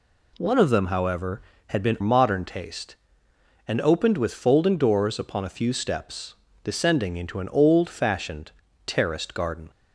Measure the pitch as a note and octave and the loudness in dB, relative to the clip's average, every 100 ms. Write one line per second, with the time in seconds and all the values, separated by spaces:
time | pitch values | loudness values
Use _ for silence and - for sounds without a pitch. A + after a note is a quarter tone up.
0 | _ _ _ _ F3 F3 D#3 A2 F#2 F#2+ | _ _ _ _ 0 4 4 4 2 0
1 | F#2 F2+ F#2 F#2+ - _ _ G#2+ A2 A2 | 0 -2 -6 -8 -12 _ _ -2 -2 -2
2 | G2+ B2+ B2 F#2+ E2+ G2 F2+ - - - | 2 4 4 0 -4 -10 -12 -14 -16 -20
3 | _ _ _ _ _ _ - A2 D3+ E3+ | _ _ _ _ _ _ -6 0 2 4
4 | A3+ F3+ A2 - B2 D3 F3+ F3+ B2 G2+ | 2 2 -2 0 2 4 2 2 2 2
5 | G#2 - - G#2 F#2 - A#2 B2+ - D#2 | 0 -4 -6 -6 -6 -4 -4 -2 -4 -6
6 | - - - - _ _ - - E3+ D#3+ | -8 -14 -16 -20 _ _ -8 -2 0 0
7 | F#2+ F2 F2 G2 F#2 C#3 D3+ E3+ E3+ - | -2 -4 -8 -8 -4 4 4 4 0 -2
8 | A#2+ F#2+ - D2+ D#2 _ _ _ - - | -2 -2 -6 -12 -14 _ _ _ -4 -2
9 | F#2+ D#2+ - - E2+ E2 D#2+ _ _ | -2 -4 -8 -6 -6 -6 -14 _ _